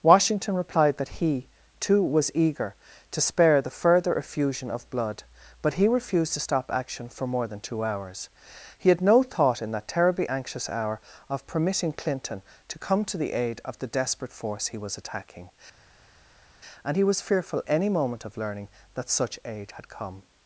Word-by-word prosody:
Washington 195 +4 +7
replied 155 -5 +3
that 140 +5 -7
he 145 -6 0 0.3
too 200 0 +4
was 150 -2 +2
eager 155 -11 0 0.4
"to - - -2
spare 160 -5 +6
the 130 -1 -9
further 175 +1 +4
effusion 135 -4 -2
of 120 - -7
blood," 115 -4 -4 0.4
but 150 - +1
he 195 +4 +5
refused 210 -9 +1
to - - 0
stop 135 -3 -1
action 130 -1 -4
for 130 +1 -6
more 125 -1 -1
than 105 -2 -11
two 110 +1 -6
hours. 100 -3 -5 0.5
He 185 - +4
had 180 -2 +6
no 210 +7 +7
thought 145 - +2
in 110 - -5
that 105 -1 -5
terribly 180 +1 +2
anxious 135 0 -4
hour 110 -1 -3 0.3
of 140 0 -6
permitting 165 0 0
Clinton 135 -11 -5 0.2
to 155 - -9
come 195 +2 +1
to 190 - -4
the 155 - -3
aid 120 -2 -2
of - - -9
the 130 - -5
desperate 130 +1 -2
force 105 -1 -4
he 110 - -10
was 105 -2 -6
attacking, 90 +1 -11 1.3
and 145 +7 -2
he 195 - +4
was 200 0 +3
fearful 190 -4 -1
any 165 +7 +2
moment 130 - -1
of 110 0 -13
learning 105 -2 -6 0.2
that - - -7
such - - +1
aid 105 -3 -10
had - - -17
come. 95 +1 -11
140 Hz, 180 wpm, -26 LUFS, 115-175 Hz, 1.3 s, Washington